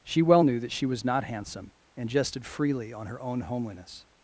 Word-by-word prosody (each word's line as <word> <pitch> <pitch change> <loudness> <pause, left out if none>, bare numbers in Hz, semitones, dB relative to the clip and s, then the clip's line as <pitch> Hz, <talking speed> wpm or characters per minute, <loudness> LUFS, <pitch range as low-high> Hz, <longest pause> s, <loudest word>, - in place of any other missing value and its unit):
She 160 - +2
well 170 +1 +8
knew 135 -7 +4
that 120 0 -7
she 140 - -1
was 125 -4 -3
not 130 +2 +1
handsome, 100 -3 -10 0.2
and 120 -3 -7
jested 135 -1 -1
freely 130 -6 -3
on 110 -1 -11
her 125 +4 -11
own 125 -1 -4
homeliness. 105 -8 -8
125 Hz, 215 wpm, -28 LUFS, 110-135 Hz, 0.2 s, well